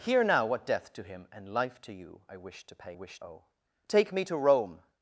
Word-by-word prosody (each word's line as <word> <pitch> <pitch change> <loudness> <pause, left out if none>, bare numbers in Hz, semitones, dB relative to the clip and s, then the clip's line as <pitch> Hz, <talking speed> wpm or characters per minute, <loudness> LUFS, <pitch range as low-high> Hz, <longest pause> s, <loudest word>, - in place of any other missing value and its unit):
"Hear 250 +1 +3
now 190 - +3
what - - -4
death - - -4
to - - -14
him 90 -2 -17
and 100 -1 -17
life 125 +1 -3
to 115 -3 -16
you 90 -3 -19
"I 95 - -18
wish 95 0 -17
to - - -22
pay 90 -1 -17
wish 90 +1 -17
owe. - - -18 0.4
Take 210 -1 +3
me 190 0 -2
to 170 -3 -5
Rome! 135 - +2
110 Hz, 240 wpm, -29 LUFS, -, 0.4 s, Hear